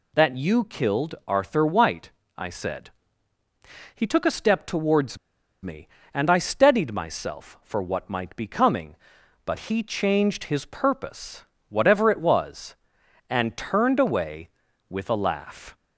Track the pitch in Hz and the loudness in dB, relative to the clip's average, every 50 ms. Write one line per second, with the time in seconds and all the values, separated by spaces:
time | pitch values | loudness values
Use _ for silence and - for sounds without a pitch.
0 | _ _ _ 147 156 139 131 131 135 175 220 240 214 - - - 139 107 98 117 | _ _ _ 2 2 2 0 -4 -2 0 0 0 0 -2 -6 -2 0 0 0 0
1 | 151 160 - - _ - 98 98 98 - - 156 156 151 165 220 240 156 87 85 | -2 -6 -10 -14 _ -2 -2 -2 -2 0 0 0 2 2 4 2 2 2 0 -6
2 | - - _ _ _ _ _ - 90 90 87 - - 95 71 67 - - _ _ | -14 -20 _ _ _ _ _ -10 -10 -10 -10 -8 -8 -8 -8 -8 -12 -20 _ _
3 | _ _ _ _ _ _ _ _ _ _ _ _ _ - - - - - _ _ | _ _ _ _ _ _ _ _ _ _ _ _ _ -20 -20 -20 -20 -20 _ _
4 | 233 208 - 330 330 330 233 - - 214 196 - - - - 160 156 156 156 151 | -4 0 0 0 0 0 -4 2 2 2 2 2 0 -6 -4 -2 0 2 2 2
5 | 139 120 - - _ _ _ _ _ _ _ _ - 92 80 76 - _ _ _ | 2 0 -8 -16 _ _ _ _ _ _ _ _ -12 -12 -12 -12 -18 _ _ _
6 | _ _ - 143 143 160 175 180 - - - - 269 285 262 233 165 117 107 95 | _ _ -4 -2 2 2 2 2 2 -4 2 6 6 6 6 4 -2 -2 -4 -6
7 | 85 82 - - - 87 76 73 - - - _ _ _ - 104 92 87 92 90 | -6 -6 -10 -8 -8 -8 -8 -10 -16 -20 -20 _ _ _ -4 -4 -2 0 -4 -4
8 | - - 98 92 92 87 - - 113 - - - 240 240 127 90 78 76 76 _ | -4 -4 -6 -6 -6 -8 -8 -10 -10 -8 0 2 4 4 4 0 -6 -10 -20 _
9 | _ _ _ _ _ _ _ _ _ - 82 - - - 220 226 214 - - - | _ _ _ _ _ _ _ _ _ -6 -6 -6 -4 -4 -4 -4 -4 -6 -6 -2
10 | - 196 196 202 202 208 185 - - - 147 143 - - - - - 277 269 - | 0 2 4 4 2 2 0 -4 -4 -4 -4 -4 -4 -8 -6 0 0 0 0 0
11 | - - - - - - - - - _ _ _ _ _ 104 107 110 170 208 190 | -8 -12 -12 -16 -16 -16 -18 -20 -20 _ _ _ _ _ -2 2 6 6 6 6
12 | 220 220 208 - 160 170 131 92 76 71 - - - - - _ _ _ _ _ | 4 2 2 2 2 2 2 2 2 -4 -12 -18 -20 -20 -20 _ _ _ _ _
13 | _ _ _ _ _ _ 127 123 117 113 - - - - - 202 233 254 269 262 | _ _ _ _ _ _ 2 2 2 2 -2 -6 -6 -2 0 2 2 2 2 2
14 | 269 202 120 92 82 78 76 78 80 _ _ _ _ _ _ _ _ _ 90 95 | 2 2 2 -2 -2 -4 -8 -12 -14 _ _ _ _ _ _ _ _ _ -8 -6
15 | 95 - 117 104 98 90 80 71 69 - - - - - - _ _ _ _ | -4 -2 -2 0 0 -2 -2 -2 -10 -16 -18 -18 -20 -20 -20 _ _ _ _